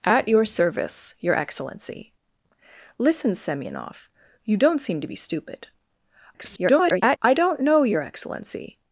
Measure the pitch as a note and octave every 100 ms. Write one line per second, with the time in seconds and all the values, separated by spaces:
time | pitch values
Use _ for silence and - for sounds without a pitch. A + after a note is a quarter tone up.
0 | F3 A#3 - A3 G#3+ - F3 - - -
1 | - - F3 - D3 - C3 - - -
2 | - _ _ _ _ _ _ - - -
3 | C4 D#4+ A#3 F3+ - C#3 B2+ C2+ A#1 -
4 | _ _ _ _ - G#3 D4 D#4 - D#3+
5 | - - - D#3+ - - - _ _ _
6 | _ _ - _ - - F3+ C#4+ F4 F#3
7 | A#3+ - A#3 C4+ F4+ D#4 C#4 D#4 B3+ D#3+
8 | C#3 - - - - - - _ _